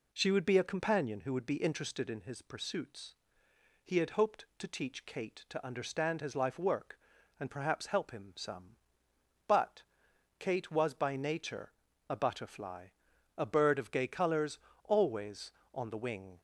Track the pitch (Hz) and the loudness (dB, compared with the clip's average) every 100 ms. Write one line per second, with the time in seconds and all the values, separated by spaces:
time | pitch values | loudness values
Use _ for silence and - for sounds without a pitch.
0 | _ - 196 196 170 190 180 190 - 208 | _ 0 4 4 6 6 4 -2 2 2
1 | 127 104 139 131 117 143 165 147 - - | 2 -2 -2 -2 0 0 0 0 -6 -4
2 | 123 110 113 120 - 110 - 180 131 - | -4 -6 -8 -12 -12 -10 -6 -4 -6 -12
3 | - _ _ _ _ _ _ _ - 180 | -18 _ _ _ _ _ _ _ 0 0
4 | 160 - 214 - - _ 196 - 135 - | 2 4 2 2 -20 _ -10 -4 -4 -6
5 | - 143 110 - - - 131 120 117 - | -10 -6 -6 -10 -10 -8 -6 -6 -4 0
6 | 160 165 143 135 131 147 185 120 - - | 0 0 -4 0 0 2 0 0 -4 -20
7 | _ _ _ _ 135 147 143 - - 202 | _ _ _ _ -8 -2 0 0 2 0
8 | - 113 98 - - 92 90 - _ _ | 0 -12 -14 -10 -10 -10 -14 -20 _ _
9 | _ _ _ _ - 202 - - _ _ | _ _ _ _ 4 4 4 -8 _ _
10 | _ _ _ _ 190 180 - 156 156 127 | _ _ _ _ -2 -2 0 0 0 2
11 | 143 135 143 165 - 104 - _ _ _ | -2 0 -2 -2 -4 -8 -10 _ _ _
12 | _ 131 131 - 113 - 98 90 92 _ | _ 0 0 0 -12 -10 -10 -10 -14 _
13 | _ _ _ - 131 151 151 139 117 135 | _ _ _ -6 2 6 6 4 0 -2
14 | 127 - 170 160 151 - - _ - 214 | -2 0 2 2 -2 -6 -20 _ 2 4
15 | 175 110 104 101 - _ _ - 117 110 | 4 2 -6 -10 -14 _ _ -8 -6 -4
16 | 123 101 95 87 | -4 -6 -10 -18